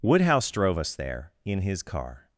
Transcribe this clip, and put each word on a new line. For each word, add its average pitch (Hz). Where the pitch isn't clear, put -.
Woodhouse 156
drove 95
us 80
there 67
in 98
his 98
car. 64